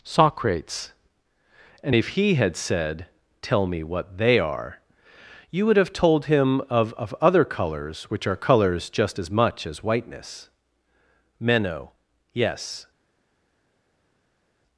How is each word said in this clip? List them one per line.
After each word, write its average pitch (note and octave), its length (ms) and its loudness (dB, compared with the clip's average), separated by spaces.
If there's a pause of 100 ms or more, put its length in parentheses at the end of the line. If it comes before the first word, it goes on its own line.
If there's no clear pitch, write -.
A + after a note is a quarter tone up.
SOCRATES: - 880 0 (880)
And C3+ 120 0
if A2+ 160 2
he G3+ 260 2
had G2+ 200 2
said, E2 520 -4 (340)
Tell G2+ 260 0
me E2+ 160 -4
what F2 340 -8
they A2+ 220 4
are? C#2 400 -4 (720)
you F#3+ 140 -2
would A3 120 4
have F#3+ 140 2
told D#3+ 360 2
him C3+ 420 2
of A2+ 240 0
of A#2 280 -8
other E3+ 220 6
colours D#2 640 -4
which - 220 -6
are G2 100 0
colours F#2+ 540 2
just - 280 -2
as F2 140 -8
much A2 340 0
as D2+ 180 -12
whiteness. - 680 -8 (880)
MENO: G2 540 0 (400)
Yes. - 520 -4 (1900)